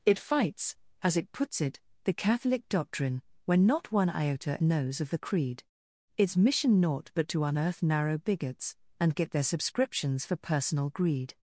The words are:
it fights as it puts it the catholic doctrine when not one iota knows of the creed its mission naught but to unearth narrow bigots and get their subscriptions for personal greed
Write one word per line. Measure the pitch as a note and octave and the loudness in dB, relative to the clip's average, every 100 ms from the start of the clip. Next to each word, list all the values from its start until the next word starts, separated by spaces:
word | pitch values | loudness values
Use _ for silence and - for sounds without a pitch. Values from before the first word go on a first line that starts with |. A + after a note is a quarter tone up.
it | - G3+ | 4 2
fights | - D4 F#3 - - - - - | 2 0 0 -2 -12 -12 -20 -2
as | F#3 | 0
it | E3 E3 | 0 -4
puts | - C4+ - | -6 -6 -2
it | C#3+ - _ - | -4 -6 _ -6
the | - | -4
catholic | - G3 A#3 B3+ B3 _ | 0 0 0 0 -2 _
doctrine | F#3 D3 - C3+ B2+ - - | -2 -2 -4 -2 -4 -8 -12
when | - F3+ G3 | 0 4 4
not | D#4 - | 2 0
one | G#3 F#3 | 0 0
iota | D#3+ D3 C#3 D3 C#3+ | 0 -2 -2 -4 0
knows | D#3+ D#3+ C3 C3+ | 0 0 -2 -4
of | C#3+ | -4
the | D#3+ | -4
creed | - F#3+ C3 B2 _ _ _ _ _ - | -2 -2 -2 -6 _ _ _ _ _ -2
its | F#3+ F3+ | 0 4
mission | A3 C#4 C#4 G3+ | 2 2 2 4
naught | F3 C#3 - | 2 -2 -4
but | - D#3+ | -4 -2
to | E3 | -2
unearth | D3 D3 E3 F3 | 0 0 -2 0
narrow | D#3+ D3+ D3+ D#3 | 0 2 0 -2
bigots | G#3+ G3 C3 C3 - - - _ | -2 -2 -4 -8 -12 -14 -20 _
and | E3+ D3+ | 0 0
get | E3 | -2
their | D3+ C#3 | -2 -2
subscriptions | D#3+ - - C4 - C#3+ C3+ - | -4 -4 -2 -2 -2 -2 -4 -4
for | F3 | -6
personal | - D3+ - D3 C#3+ | -2 -2 0 -2 -2
greed | - F3 C#3 C3 - _ | -2 0 0 -6 -14 _